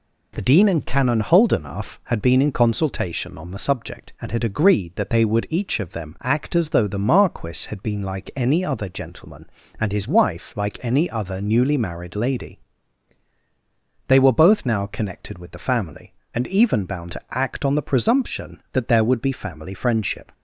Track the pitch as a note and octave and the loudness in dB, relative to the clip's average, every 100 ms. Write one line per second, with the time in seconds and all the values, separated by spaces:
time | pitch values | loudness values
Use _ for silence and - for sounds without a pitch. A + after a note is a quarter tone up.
0 | _ _ _ - F#2+ D3+ G#3 E3+ - C#3 | _ _ _ -2 4 6 6 2 4 4
1 | B2+ A#2 G#2+ F3+ A#3 G2 D#2 B2+ - - | 4 2 4 4 6 0 -2 -8 -8 -10
2 | - A2+ B2+ B2+ C#3+ - A#2+ A2+ D3+ - | -4 0 2 4 2 2 2 2 -2 -2
3 | F#2+ - E2+ D#2+ E2 F#2+ - B2+ - - | -4 -4 -6 -8 -8 -4 -2 -2 -4 -12
4 | - - A2 A2+ A2+ G2 F3+ C3 E2+ - | -14 -12 -4 -2 -2 2 4 4 -2 -6
5 | G2+ A2+ A2 A2+ - E3 G3+ - F#2 E2+ | 0 2 2 0 0 -4 -2 -4 -4 -6
6 | D#2 - B2 D3+ - E3+ D#3+ C3+ G#2 G2+ | -8 -8 -4 -4 0 -2 2 0 0 0
7 | G#2 E3+ G3+ - E2+ D#2+ - G2+ A2+ G#2 | 2 4 2 -2 -6 -6 -6 -6 -4 -4
8 | G2 F#2+ - - B2 D#3+ F3 B2 F#2+ - | -4 -6 -8 -4 0 0 -2 -4 -6 -6
9 | E2 - E2 D2 - _ _ - G#2+ G#2 | -10 -10 -14 -14 -18 _ _ -4 -2 -2
10 | G2 F3 C#3+ E2 - - G#2 - A#2+ C3 | 2 2 2 -2 -10 -4 -4 -4 0 0
11 | F3 A2+ G2 F#2+ G#2 A2+ C3 D3 G2 E2+ | 0 -2 -4 -4 0 2 2 0 -2 -6
12 | F2 G2+ B2 C3 D#2+ - _ _ _ _ | -8 -4 -2 -2 -6 -14 _ _ _ _
13 | _ _ _ _ _ _ _ _ _ _ | _ _ _ _ _ _ _ _ _ _
14 | - C3+ C3 A#2 E3+ A3 B2+ G#2+ G2 - | 2 4 4 6 4 4 0 -2 -2 -4
15 | G#2 - - F#2 F2 E2 - B2 F2 - | -4 -6 -12 -12 -12 -8 -2 -2 -2 -10
16 | - _ _ A#2+ C3 F#3+ A#3 A2+ F2+ F2+ | -18 _ _ -6 0 2 4 2 0 -6
17 | F2 - _ B2+ C3 - C#3 C#3+ - B2+ | -6 -10 _ -4 -4 -2 -2 -2 0 2
18 | G#3 C4+ - - D#2+ E2+ _ C3 A#2 A#2 | 4 2 0 -6 -8 -14 _ -4 2 2
19 | A2 B2 C3+ - G2 D#2 D#2+ G2 B2 A2+ | 4 2 0 -4 -8 -8 -10 -4 0 0
20 | G2+ - - _ | -2 -8 -12 _